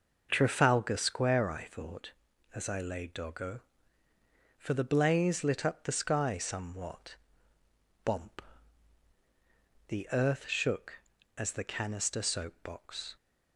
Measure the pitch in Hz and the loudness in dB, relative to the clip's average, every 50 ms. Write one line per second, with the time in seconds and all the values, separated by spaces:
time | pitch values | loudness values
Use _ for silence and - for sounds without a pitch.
0 | _ _ _ _ _ _ - - 139 127 - - 143 127 123 120 110 - 110 - | _ _ _ _ _ _ 2 2 2 2 6 6 6 8 8 6 4 0 -2 0
1 | - - - - 127 127 127 127 110 90 80 78 - - - - 80 80 87 92 | -2 -2 0 2 2 4 4 4 2 0 -2 -6 -10 -12 -12 -12 -10 -10 -10 -12
2 | - - _ _ _ _ _ _ _ _ - 104 - - 101 95 92 90 90 90 | -14 -16 _ _ _ _ _ _ _ _ -12 -8 -6 -4 -4 -4 -4 -4 -4 -6
3 | 87 82 _ 87 85 80 82 - 92 92 104 123 _ _ _ _ _ _ _ _ | -8 -8 _ -8 -8 -8 -6 -6 -8 -8 -8 -10 _ _ _ _ _ _ _ _
4 | _ _ _ _ _ _ _ _ _ _ _ _ - - 143 131 131 - 143 147 | _ _ _ _ _ _ _ _ _ _ _ _ -2 -2 0 0 2 4 4 6
5 | 147 156 165 170 175 180 170 - - 143 135 - - 156 - - _ - 135 - | 6 6 6 6 4 4 2 2 2 0 0 2 0 -2 -2 -2 _ -4 -4 -2
6 | - - 156 147 147 131 101 87 - - - 95 92 87 90 95 90 82 - - | 0 2 2 2 2 0 0 -2 -4 -6 -6 -6 -6 -8 -8 -8 -8 -8 -10 -12
7 | _ - - - _ _ _ _ _ _ _ _ _ _ _ _ _ _ _ _ | _ -20 -20 -20 _ _ _ _ _ _ _ _ _ _ _ _ _ _ _ _
8 | _ - 104 85 85 - _ - - - - - - - _ _ _ _ _ _ | _ 0 0 0 -4 -12 _ -18 -18 -18 -20 -20 -20 -20 _ _ _ _ _ _
9 | _ _ _ _ _ _ _ _ _ _ _ _ _ _ _ _ _ - 113 101 | _ _ _ _ _ _ _ _ _ _ _ _ _ _ _ _ _ -6 -6 -6
10 | 98 - 131 127 127 139 139 - - - - - - 135 101 - _ - - - | -4 -2 0 2 2 2 2 0 -4 -4 -2 0 2 2 0 0 _ -16 -18 -18
11 | _ _ _ _ _ _ _ - 110 - - - 98 - - - 107 107 107 101 | _ _ _ _ _ _ _ -6 -6 -4 -4 -6 -8 -6 -4 -4 -4 -4 -2 -2
12 | - - - - - - - 95 82 85 - _ _ 87 85 - _ - - - | -4 -2 -2 -2 -2 -2 -2 -2 -6 -6 -10 _ _ -12 -12 -12 _ -12 -12 -10
13 | - - - _ _ _ _ _ _ _ _ | -10 -12 -16 _ _ _ _ _ _ _ _